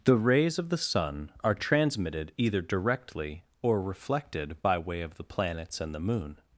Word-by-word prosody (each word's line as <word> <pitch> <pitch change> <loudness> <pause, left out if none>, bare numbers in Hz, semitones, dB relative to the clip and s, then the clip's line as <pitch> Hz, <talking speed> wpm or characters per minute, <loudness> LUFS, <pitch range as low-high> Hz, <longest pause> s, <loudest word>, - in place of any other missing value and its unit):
The 130 - +9
rays 130 +8 +5
of 175 -2 -2
the 175 -1 +1
sun 75 - -1
are - - +5
transmitted 95 - +1
either 110 -6 +2
directly, 90 - -2 0.2
or 115 -4 +4
reflected 95 - -4
by 90 - +4
way 85 +1 -5
of 80 -2 -8
the - - -12
planets 85 -4 -3
and 80 -1 -5
the 75 - -7
moon. 85 -6 -3
95 Hz, 175 wpm, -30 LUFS, 80-125 Hz, 0.2 s, The